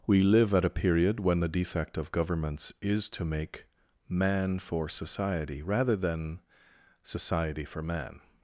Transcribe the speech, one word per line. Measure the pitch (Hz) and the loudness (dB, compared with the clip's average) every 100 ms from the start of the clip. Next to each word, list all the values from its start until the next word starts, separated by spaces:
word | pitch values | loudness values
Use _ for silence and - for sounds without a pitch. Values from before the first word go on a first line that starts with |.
| - | 6
We | 98 | 6
live | 98 110 110 | 8 6 6
at | 95 | 4
a | 87 | 2
period | - 95 85 90 113 | 2 2 4 4 2
when | 92 87 | 2 2
the | 85 | 2
defect | 87 90 82 78 - | 0 -2 -2 -4 -4
of | 73 | -4
governments | 87 82 85 78 73 - - | -2 -2 -2 -2 -4 -8 -6
is | 101 104 - | -4 -2 -4
to | - | -6
make | 82 78 78 - - _ _ _ _ | -4 -4 -6 -12 -20 _ _ _ _
Man | 90 95 98 95 92 | -2 0 0 -2 -4
for | - 82 78 | -4 -4 -4
Society | - - - 98 87 73 71 | -4 -4 -4 -2 -2 -4 -8
rather | 80 107 127 101 | -4 -2 0 0
than | 90 80 80 82 _ _ _ _ _ _ | 0 -2 -6 -8 _ _ _ _ _ _
Society | - 87 - 85 80 73 | -8 -6 -2 0 -2 -4
for | 73 80 | -8 -6
Man. | 80 85 76 78 _ _ | -4 -4 -6 -14 _ _